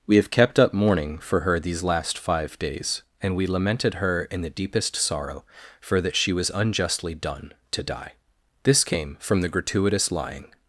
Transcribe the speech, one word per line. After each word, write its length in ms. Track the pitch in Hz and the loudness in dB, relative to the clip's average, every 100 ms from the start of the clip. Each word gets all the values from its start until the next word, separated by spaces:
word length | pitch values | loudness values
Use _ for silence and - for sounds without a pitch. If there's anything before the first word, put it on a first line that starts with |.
| - | 8
We 80 | |
have 160 | 104 - | 6 6
kept 280 | - 120 - | 4 6 6
up 140 | 127 | 4
mourning 440 | 98 104 90 76 80 | 4 4 2 0 -8
for 220 | - 92 | -2 -2
her 180 | 82 85 | 2 0
these 240 | 85 85 | -2 -2
last 340 | 87 82 - - | 0 0 -2 -6
five 400 | - 82 76 - | -2 -2 -2 -6
days 440 | 78 67 - - _ _ | -6 -4 -6 -8 _ _
and 120 | 98 | -2
we 100 | 92 | 0
lamented 500 | 92 92 98 117 120 | 0 0 0 0 -2
her 280 | 87 95 87 - | 0 -2 -2 -4
in 100 | 87 | -6
the 80 | 82 | -6
deepest 460 | - 95 90 - | -6 -4 -2 -4
sorrow 480 | - - 76 69 69 _ - - - | -4 -2 -2 -6 -10 _ -20 -20 -20
for 220 | - 95 | 0 0
that 140 | 87 | 2
she 180 | - - | 0 0
was 160 | 90 87 | 0 -2
unjustly 580 | 98 110 98 87 - 85 | 0 0 0 -2 -2 -6
done 380 | 80 76 71 73 - _ | -6 -6 -8 -12 -20 _
to 140 | - | -8
die. 300 | 143 127 - _ _ _ _ _ | -6 -8 -10 _ _ _ _ _
This 220 | - 139 - | 2 2 2
came 320 | 85 73 71 | -2 -4 -10
from 220 | - 98 | 0 0
the 80 | 87 | 2
gratuitous 600 | 92 - 104 98 101 - | -2 -2 0 2 0 0
lying 400 | 85 64 67 - _ | -2 -6 -10 -16 _